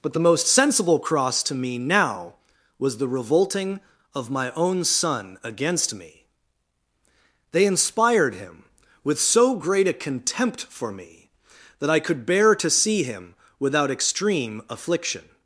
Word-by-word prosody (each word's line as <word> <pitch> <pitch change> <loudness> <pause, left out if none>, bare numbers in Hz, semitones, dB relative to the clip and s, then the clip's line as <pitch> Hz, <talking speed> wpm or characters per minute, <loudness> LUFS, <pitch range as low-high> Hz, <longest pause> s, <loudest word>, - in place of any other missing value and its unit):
But 155 - -6
the 160 - -2
most 170 0 +3
sensible 225 - +5
cross 130 -5 0
to 145 - -3
me 125 -1 -5
now 125 - 0 0.4
was 135 -4 -3
the 135 - -3
revolting 185 - -1 0.4
of 130 -4 -7
my 130 -2 -4
own 175 +4 -2
son 135 - 0
against 140 +7 -2
me. 90 -6 -20 1.3
They 175 +5 +4
inspired 215 - +2
him 90 -3 -18 0.4
with 150 +2 -2
so 245 +3 +5
great 195 +1 0
a - - 0
contempt 155 - -4
for 120 -3 -9
me, 85 -4 -20 0.5
that 145 - -3
I 160 0 +4
could 150 -6 -5
bear 210 +4 +5
to 170 - -2
see 210 +5 +3
him 95 -9 -12 0.2
without 140 0 0
extreme 135 - -1
affliction. 170 0 -4
150 Hz, 145 wpm, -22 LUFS, 125-185 Hz, 1.3 s, sensible